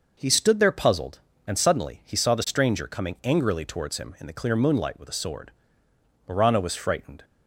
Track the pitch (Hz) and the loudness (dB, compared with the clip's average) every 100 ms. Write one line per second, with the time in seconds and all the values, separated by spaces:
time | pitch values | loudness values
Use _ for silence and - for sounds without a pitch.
0 | _ _ 135 - 214 214 202 - 131 87 | _ _ 0 2 4 4 4 4 2 2
1 | 65 - _ _ - 98 175 151 71 - | -4 -14 _ _ -6 2 2 2 -2 -10
2 | - 107 123 117 - - 135 95 71 - | -8 -2 0 0 0 0 2 0 -4 -6
3 | 92 85 120 165 117 85 76 85 73 - | -6 -4 0 0 2 -2 -4 -8 -6 -8
4 | 62 - 71 - 123 113 139 135 71 - | -10 -14 -16 -6 -2 2 2 2 -2 -8
5 | - - 90 67 - _ _ _ _ _ | -12 -8 -8 -8 -14 _ _ _ _ _
6 | _ _ - 92 113 113 87 - - 85 | _ _ -6 2 4 4 0 -4 -4 -4
7 | - 71 _ _ | -6 -20 _ _